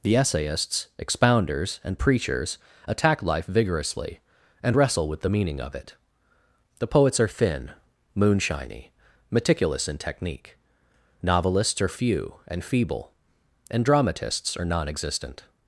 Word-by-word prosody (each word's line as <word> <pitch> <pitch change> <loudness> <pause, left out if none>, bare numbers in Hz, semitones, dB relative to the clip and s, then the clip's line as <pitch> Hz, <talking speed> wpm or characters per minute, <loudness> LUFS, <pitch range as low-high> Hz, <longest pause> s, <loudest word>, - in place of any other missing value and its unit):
The 110 +4 +4
essayists, 80 - +1
expounders, 95 -6 +2
and 95 0 -6
preachers 130 -4 +1 0.3
attack 155 -1 +3
life 80 -4 -1
vigorously 95 -6 -1 0.4
and 120 0 +2
wrestle 135 - +3
with 75 - -7
the 95 - +1
meaning 95 -7 0
of 65 +1 -9
it. - - -12 0.8
The - - -2
poets 140 -4 +5
are 115 -3 +4
thin, - - -1 0.4
moonshiny, 95 -10 0 0.4
meticulous - - +2
in 75 - -6
technique. - - -8 0.7
Novelists 90 +4 +2
are 95 - +2
few 120 +5 -2
and 90 0 -6
feeble, 120 -3 -2 0.6
and 115 +1 +1
dramatists 145 -4 +2
are 90 - -4
non 85 -3 -2
existent. 75 -1 -5
95 Hz, 125 wpm, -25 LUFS, 85-120 Hz, 0.8 s, poets